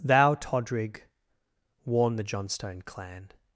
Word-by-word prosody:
Thou, 140 +1 +7
Todrig, 115 -6 -4 0.8
warn 120 -1 +2
the 110 - -4
Johnstone 100 -2 -6
clan. 95 0 -14
110 Hz, 100 wpm, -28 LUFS, 100-120 Hz, 0.8 s, Thou